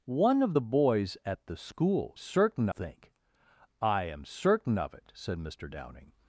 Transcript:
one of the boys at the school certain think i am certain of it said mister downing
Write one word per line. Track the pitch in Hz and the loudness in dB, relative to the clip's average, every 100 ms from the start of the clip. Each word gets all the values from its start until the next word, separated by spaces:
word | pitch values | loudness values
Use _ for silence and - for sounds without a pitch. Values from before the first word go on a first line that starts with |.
one | - 127 220 269 | -4 2 4 4
of | 254 | 4
the | 147 | 2
boys | 117 131 139 110 98 - | 2 4 4 4 0 -4
at | - 95 - | -8 -8 -8
the | 82 | -12
school | - - 175 185 - - | -12 -2 0 0 -4 -12
certain | - 185 220 170 107 | -4 2 2 2 -2
think | - 87 - - _ _ _ _ _ _ _ | -2 -8 -10 -20 _ _ _ _ _ _ _
i | 110 101 | 0 0
am | 87 73 | -2 -8
certain | 73 - 185 214 - 104 | -14 -2 2 2 2 0
of | 73 | -2
it | - _ | -8 _
said | - - 87 | -12 -8 -6
mister | 80 - 76 | -8 -10 -12
downing | 73 64 62 67 _ | -12 -12 -16 -20 _